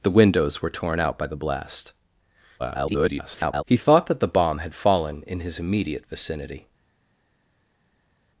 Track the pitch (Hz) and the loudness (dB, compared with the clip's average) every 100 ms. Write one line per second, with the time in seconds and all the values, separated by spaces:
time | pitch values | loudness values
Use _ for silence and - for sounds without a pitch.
0 | 98 98 104 87 73 - 82 - 85 80 | 6 8 8 6 0 -2 -4 -4 -4 0
1 | 78 - 73 73 76 69 - - - _ | -2 -2 -8 -6 -4 -6 -4 -6 -6 _
2 | _ _ _ _ _ _ 64 - 69 71 | _ _ _ _ _ _ -8 -4 -2 0
3 | - 69 - - 78 73 - 120 - 156 | 0 -2 -8 -4 -4 -4 0 2 6 4
4 | - 151 95 95 82 76 80 - 101 92 | 4 -2 2 2 2 -2 -8 0 2 2
5 | 78 73 - 90 87 82 85 104 82 73 | 0 -8 -8 -8 -6 -6 -2 -2 -2 -6
6 | _ - - 78 67 67 _ _ _ _ | _ -6 -4 -6 -8 -14 _ _ _ _
7 | _ _ _ _ _ _ _ _ _ _ | _ _ _ _ _ _ _ _ _ _
8 | _ _ _ _ | _ _ _ _